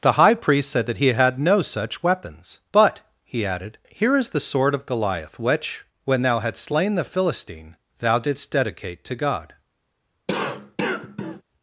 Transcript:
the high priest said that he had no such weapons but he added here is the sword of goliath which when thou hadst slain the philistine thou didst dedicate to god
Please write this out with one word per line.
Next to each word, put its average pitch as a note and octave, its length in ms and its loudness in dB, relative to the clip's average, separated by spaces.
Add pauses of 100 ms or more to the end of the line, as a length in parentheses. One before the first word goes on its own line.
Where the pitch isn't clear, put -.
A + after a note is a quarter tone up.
the B2+ 120 4
high E3+ 200 8
priest C#3+ 380 2
said A#2 160 0
that A2+ 100 -4
he C3+ 120 4
had B2+ 300 2
no F3+ 220 4
such - 420 -6
weapons C3 580 -4 (100)
but G#3 300 4 (220)
he A2+ 220 -4
added F#2+ 320 -6 (100)
here B3+ 300 0
is C4 140 -2
the - 80 -2
sword C#3 340 0
of C3+ 140 -6
goliath G2 500 -2
which B2+ 480 -2 (200)
when C3 180 2
thou B2 160 2
hadst G#2+ 240 -4
slain F3+ 320 0
the E3+ 80 -2
philistine F#2 720 -4 (200)
thou A#2 220 2
didst C3+ 300 -4
dedicate G2+ 540 -4
to B2 140 -8
god B2 380 -6 (2000)